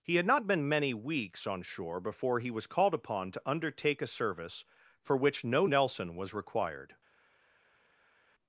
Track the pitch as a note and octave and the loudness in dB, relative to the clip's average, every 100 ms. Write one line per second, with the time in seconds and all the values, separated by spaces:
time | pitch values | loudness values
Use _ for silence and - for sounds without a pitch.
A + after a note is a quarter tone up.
0 | - E3+ F3+ C#4+ G3+ F#3 C#3+ D3+ C#3+ A2+ | 4 2 4 2 4 2 2 2 0 -2
1 | A#2+ D#3 G2 - A2 F#2 E2+ - E2+ F2 | -4 -4 -4 -6 -4 -4 -4 -6 -4 -2
2 | F#2+ - C3 A#2+ B2 A2 - - G3 E3 | -4 -2 2 2 0 -4 -2 2 2 2
3 | - G#2 F#2+ - - D#3+ D#3+ - D3+ C#3+ | -2 -4 -2 -6 -2 -2 -2 0 -2 0
4 | C3 - A2+ E2+ E2 - - _ _ _ | -6 -2 -2 -2 -10 -12 -16 _ _ _
5 | - C#3 C#3 - A#2+ C3 F#3+ C#3 C3+ - | 0 4 4 2 0 2 4 4 2 0
6 | F2+ E2+ F#2+ G#2+ - A2+ F2+ C#2+ C2+ - | -6 -6 -6 -6 -4 -2 -2 -4 -14 -20
7 | _ _ _ _ _ _ _ _ _ _ | _ _ _ _ _ _ _ _ _ _
8 | _ _ _ _ | _ _ _ _